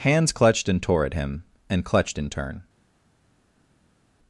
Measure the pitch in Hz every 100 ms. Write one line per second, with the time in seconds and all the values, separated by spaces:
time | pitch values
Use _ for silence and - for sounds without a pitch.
0 | 143 156 160 - 113 110 - 90 - 87
1 | 69 78 69 73 - _ _ 92 87 104
2 | 85 - 73 - 69 - - _ _ _
3 | _ _ _ _ _ _ _ _ _ _
4 | _ _